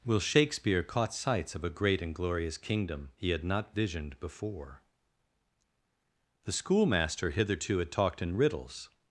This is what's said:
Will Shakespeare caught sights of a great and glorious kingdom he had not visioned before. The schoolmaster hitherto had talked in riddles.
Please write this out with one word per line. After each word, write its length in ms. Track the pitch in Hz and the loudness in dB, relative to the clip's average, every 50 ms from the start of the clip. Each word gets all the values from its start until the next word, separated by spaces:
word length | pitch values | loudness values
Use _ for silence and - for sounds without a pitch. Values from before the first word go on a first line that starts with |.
| - | 2
Will 140 | 120 110 104 | 4 2 2
Shakespeare 640 | - - - 151 151 147 - - - 107 95 90 85 | 2 6 6 6 6 6 -2 -2 2 2 2 2 2
caught 300 | - - 120 113 107 - | 0 0 0 0 0 -2
sights 420 | - - 139 123 92 85 - - | -4 0 0 0 0 0 -4 -8
of 80 | 82 78 | -6 -6
a 60 | 85 | -6
great 320 | 80 - 101 101 95 - | -4 2 2 2 2 2
and 120 | 85 82 78 | 0 -6 -4
glorious 440 | 92 90 87 87 85 82 80 78 | -2 -2 -2 0 -2 -2 -4 -6
kingdom 540 | - - - 107 107 101 85 78 71 71 69 _ | -8 -4 -2 -2 -2 0 -2 -6 -8 -8 -14 _
he 140 | _ - 90 | _ -2 -2
had 140 | 85 78 80 | 0 0 0
not 320 | 90 95 104 107 - - | -2 -2 -2 -2 -4 -2
visioned 440 | 104 110 98 82 80 76 73 69 - | -2 -2 -2 -2 -6 -8 -8 -10 -10
before. 640 | - 85 - - 104 107 104 82 71 69 71 - _ _ _ _ _ _ _ _ _ _ _ _ _ _ _ _ _ _ _ _ _ _ _ _ _ _ _ _ _ _ _ _ _ | -12 -12 -8 -8 -8 -8 -8 -10 -12 -14 -16 -20 _ _ _ _ _ _ _ _ _ _ _ _ _ _ _ _ _ _ _ _ _ _ _ _ _ _ _ _ _ _ _ _ _
The 60 | - | -6
schoolmaster 800 | - - - - 185 208 214 160 104 85 80 80 - - - 82 | -6 -4 0 2 4 4 6 6 4 4 2 2 -2 -4 -4 -2
hitherto 480 | 73 113 110 98 101 85 - - 104 90 | 0 0 2 2 0 -2 0 -2 0 0
had 120 | 87 85 | 0 0
talked 300 | - - 101 92 - - | 0 2 2 2 0 -2
in 140 | 92 85 90 | -4 -4 0
riddles. 540 | 104 139 151 - 69 64 65 - - - - _ _ _ _ | 0 0 0 0 -4 -10 -12 -14 -16 -16 -18 _ _ _ _